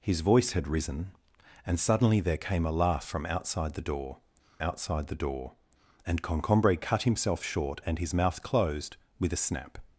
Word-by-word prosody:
His 95 -6 0
voice 120 +7 +6
had 70 - -1
risen, 80 +3 -3 0.5
and 90 -2 -1
suddenly 110 +3 +5
there 85 -4 0
came 90 -4 -1
a 80 - -1
laugh 85 -1 +2
from - - -5
outside 80 -2 -3
the - - -8
door 70 -3 -5 0.4
outside 75 -2 -3
the - - -7
door, 65 -3 -4 0.5
and 85 0 -2
Concombre 95 +4 +4
cut 110 +6 0
himself 120 -4 +1
short 70 0 -3
and 80 0 -2
his 85 0 -3
mouth 90 0 +2
closed 80 - 0 0.2
with - - -1
a - - +1
snap. - - -4
85 Hz, 175 wpm, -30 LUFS, 75-100 Hz, 0.5 s, voice